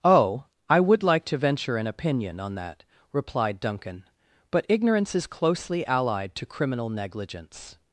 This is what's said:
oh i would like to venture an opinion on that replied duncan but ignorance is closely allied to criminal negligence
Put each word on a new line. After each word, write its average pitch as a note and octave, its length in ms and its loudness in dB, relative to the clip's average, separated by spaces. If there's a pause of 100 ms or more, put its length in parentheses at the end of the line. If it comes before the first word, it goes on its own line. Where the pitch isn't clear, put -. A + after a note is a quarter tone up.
oh C3+ 420 6 (240)
i E3 100 6
would F#3+ 240 4
like E3 220 2
to D#3 120 -4
venture C#3 400 0
an A2 80 -2
opinion A2 540 -4
on G2 160 -6
that F2 280 -10 (280)
replied A2 480 -2
duncan F#2+ 460 -8 (440)
but - 200 0
ignorance G#3+ 460 2
is F3+ 120 -2
closely E3+ 600 -2
allied A#2 500 -2
to - 100 -8
criminal B2 420 -6
negligence G2+ 920 -10 (140)